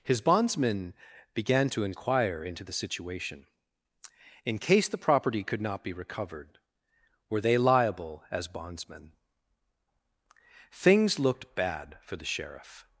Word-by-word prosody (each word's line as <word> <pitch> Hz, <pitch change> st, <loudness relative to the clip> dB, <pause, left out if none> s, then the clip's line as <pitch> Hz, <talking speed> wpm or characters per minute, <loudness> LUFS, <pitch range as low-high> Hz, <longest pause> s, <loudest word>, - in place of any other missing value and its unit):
His 125 Hz, -4 st, +1 dB
bondsmen 130 Hz, -, +2 dB, 0.4 s
began 130 Hz, +5 st, +2 dB
to 115 Hz, -3 st, -2 dB
inquire 100 Hz, -2 st, -1 dB
into 90 Hz, -2 st, -9 dB
the -, -, -14 dB
situation; 85 Hz, -6 st, -6 dB, 1.0 s
in 115 Hz, -3 st, -2 dB
case 190 Hz, -, +5 dB
the -, -, -5 dB
property 130 Hz, -8 st, +2 dB
could 110 Hz, +2 st, -4 dB
not 100 Hz, -2 st, -5 dB
be 95 Hz, -, -6 dB
recovered, 90 Hz, 0 st, -10 dB, 0.7 s
were 110 Hz, -1 st, -1 dB
they 115 Hz, +2 st, +4 dB
liable 110 Hz, -11 st, +2 dB
as 90 Hz, -1 st, -4 dB
bondsmen? 85 Hz, -3 st, -12 dB, 1.6 s
Things 200 Hz, 0 st, +5 dB
looked 130 Hz, -1 st, -1 dB
bad 90 Hz, -6 st, -4 dB
for -, -, -10 dB
the -, -, -15 dB
sheriff. -, -, -7 dB
110 Hz, 125 wpm, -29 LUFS, 90-130 Hz, 1.6 s, case